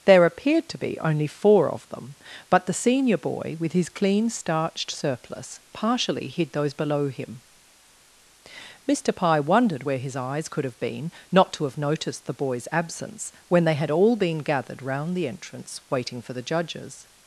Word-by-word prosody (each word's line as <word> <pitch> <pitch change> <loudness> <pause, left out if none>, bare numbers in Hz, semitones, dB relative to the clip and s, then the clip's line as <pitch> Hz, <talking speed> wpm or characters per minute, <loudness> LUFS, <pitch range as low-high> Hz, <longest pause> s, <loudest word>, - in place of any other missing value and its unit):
There 190 -4 +10
appeared 290 - +2
to - - -8
be - - -5
only 150 -2 0
four 205 +7 +5
of - - -10
them; 130 +5 -13 0.3
but 185 0 +5
the 185 - -2
senior 240 -3 +3
boy 155 0 -6
with 165 -1 -3
his 180 -3 +2
clean, 205 +6 +1
starched 165 -5 -2
surplice, - - -6
partially 235 +3 -1
hid 165 +5 -3
those 145 -1 -1
below 145 -2 -1
him. 120 -2 -11 1.4
Mister 280 -4 +2
Pye 165 -7 +3
wondered 185 - +3
where 135 -1 -2
his 135 +1 -8
eyes 140 +4 -4
could 150 - -4
have 130 -3 -7
been, 120 +8 -5 0.2
not 190 0 +7
to 155 - -3
have 140 - -6
noticed 150 +2 -3
the 150 - -4
boy's 125 -3 -4
absence 170 +6 -4 0.2
when 175 -2 +5
they 160 -1 +4
had 155 0 -2
all 200 +10 +5
been 175 -7 0
gathered 135 -4 -3
round 145 +7 -4
the 165 -5 -1
entrance, - - -11
waiting 125 -3 -3
for 130 - -12
the 125 -1 -8
judges. 165 +5 -5
160 Hz, 175 wpm, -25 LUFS, 140-185 Hz, 1.4 s, There